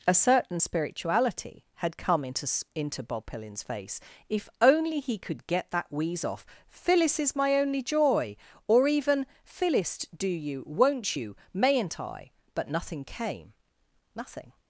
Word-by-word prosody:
A 180 - +6
certain 185 -3 +5
spirituality 170 - -1
had 170 -1 -4
come 165 -6 +1
into 130 +2 -4 0.3
into 145 -4 -4
Bob 115 -2 -7
Pillin's 110 -3 -9
face. 100 -2 -7 0.3
If 210 -1 -3
only 310 +4 +6
he 245 -6 -4
could - - -9
get 180 +1 -1
that 175 -3 -2
wheeze 160 +3 -3
off: - - -5 0.2
"Phyllis 335 -4 +3
is 290 -1 +1
my 275 0 +3
only 275 -1 +1
joy!" 275 - +2 0.3
or 245 +5 +7
even: 285 -2 +2 0.2
"Phyllis 335 - -1
do 195 - -2
you 150 -6 -4
won't 250 - +2
you 105 -4 -6 0.2
mayn't 245 - +2
I?" - - -10 0.2
But - - -3
nothing 160 -1 -5
came 230 - -7 0.6
nothing. - - -11
195 Hz, 145 wpm, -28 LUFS, -, 0.6 s, or